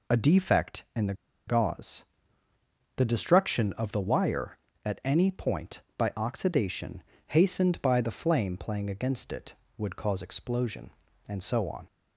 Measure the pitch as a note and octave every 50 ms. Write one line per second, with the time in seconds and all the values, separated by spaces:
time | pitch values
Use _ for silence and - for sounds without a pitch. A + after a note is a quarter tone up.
0 | _ _ B2+ A#2+ G#2+ C#3+ F3+ F#3+ - - G#2 E2 D#2+ - - - - _ _ -
1 | G#2 F#2+ G2 _ _ _ _ _ _ - A#2+ A#2 A2 F2 - - - - - -
2 | - _ _ _ _ _ _ _ _ _ _ _ _ _ _ _ _ _ _ -
3 | B2+ A2 A#2 A2 - - E3+ F#3+ F#3 - - - A2+ G2+ - - A#2 G2+ - G#2+
4 | F#2+ F#2+ B2+ E3+ G3 C#3 E2+ C#2 B1 - - _ _ _ _ _ _ G#2+ G#2 -
5 | - C3 C#3+ E3 F#3 F#3+ F#3 - - C3 G2 D#2+ - - - - _ _ _ -
6 | A#2 A2 - G#2+ A2 B2 - - - F#3 F3 C#3+ G#2 F#2 - - - F2+ F2 F2+
7 | - _ _ _ _ _ - D#3 F#3+ F3+ - - F#3 F3+ E3+ - - C3 B2+ B2
8 | A#2 A#2+ - - - E3 E3 C3+ G#2 F#2+ F2+ F2 - - G#2+ G#2 G2+ G2+ G2 G2
9 | - C3 C3+ - - - C#2 B1+ - - - _ _ _ _ - G#2+ G2 - -
10 | - G#2+ G2 F#2 F#2+ - - - _ - A#2+ B2 B2 A2+ - - - - - _
11 | _ _ _ _ _ - G#2 F#2+ - - B2 A#2 G2 D#2+ - - D#2+ _ _ _
12 | _ _ _